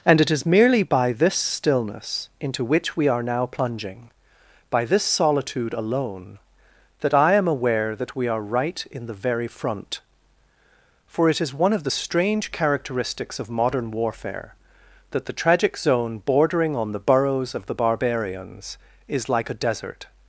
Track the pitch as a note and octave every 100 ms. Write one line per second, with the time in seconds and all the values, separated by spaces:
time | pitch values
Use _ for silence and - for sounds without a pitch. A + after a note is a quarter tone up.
0 | - D#3+ D3 D3+ E3 F#3 B3 A#3+ F3+ C3+
1 | B2 A2+ E3+ - - - D#3 C3 A2 -
2 | - - - _ C#3 C3 A#2 D#3 - -
3 | C#3+ A#2+ A#2+ A#2+ B2 - B2 A2+ G#2 G#2
4 | A#2+ _ _ _ _ _ _ A#2+ A#2 G3
5 | - - D#3+ C#3+ C3+ C3 A2+ A2+ A2 B2+
6 | B2 F#2+ F#2+ G2+ _ _ _ _ _ _
7 | C#3+ C#3+ D#3 G3+ F3+ C#3 B2 A2+ A2 G#2+
8 | B2+ - B2 A2 G#2 A#2+ D3+ - - B2+
9 | A#2 G2 B2 A#2 A#2+ - C3 G2+ - -
10 | _ _ _ _ _ _ _ _ _ _
11 | _ - E3 D3+ D#3 C#3 F#3 F3+ C#3+ -
12 | - E3+ F#3+ G#3+ - - D#3 C#3 - B2+
13 | A#2+ - A#2+ - G#2+ A#2 A#2+ C3+ A2+ A2
14 | A2+ - G2+ F#2+ E2+ - _ _ - -
15 | _ C3+ - - E3 F3 F3+ - D#3 B2
16 | A#2 A2 - C3+ D#3+ E3+ D#3+ C3+ G#2+ G#2
17 | A#2+ C3 C#3 C3+ B2+ A#2 - A#2+ A#2 A2+
18 | B2 A#2 G2+ F#2 F#2+ G#2 - - - -
19 | - C#3 A#2 A#2 A#2 - A#2+ A2 - -
20 | - _